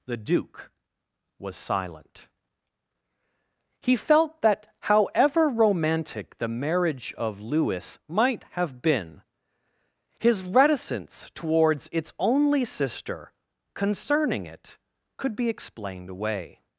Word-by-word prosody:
The 120 -1 -5
Duke 105 - -3 0.7
was - - -9
silent. 90 -6 -5 1.5
He 255 - +4
felt 315 +6 +3
that, 210 -1 +3
however 270 - +4
romantic 160 - 0
the 115 - -2
marriage 145 +3 -1
of 110 -3 -4
Louis 115 - -1
might 225 +8 +1
have 160 -9 -4
been, 110 - 0 1.0
his 230 -5 +3
reticence 270 +10 +2
towards 160 -3 +1
its 165 -1 -3
only 285 +2 +3
sister, 140 - -5 0.4
concerning 280 +10 0
it, - - -17 0.4
could 270 -5 -3
be 240 +1 0
explained 95 - -8
away. 100 -1 -5
165 Hz, 100 wpm, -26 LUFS, -, 1.5 s, He